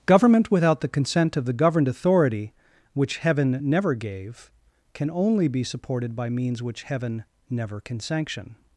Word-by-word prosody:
Government 225 +4 +7
without 170 -6 +4
the 150 - -1
consent 160 +4 0
of 145 - -1
the 130 - -1
governed 160 +2 +3
authority 130 - +2 0.4
which 140 -1 -1
heaven 145 -5 +1
never 155 +3 +1
gave 105 - -11 0.4
can 145 0 -4
only 185 0 +2
be 130 -2 -2
supported 120 0 -6
by 120 -1 -5
means 120 0 -3
which 120 -2 -8
heaven 120 -6 -6 0.3
never 110 -4 -6
can 115 +1 -9
sanction. 145 -3 -6
130 Hz, 155 wpm, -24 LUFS, 120-165 Hz, 0.4 s, Government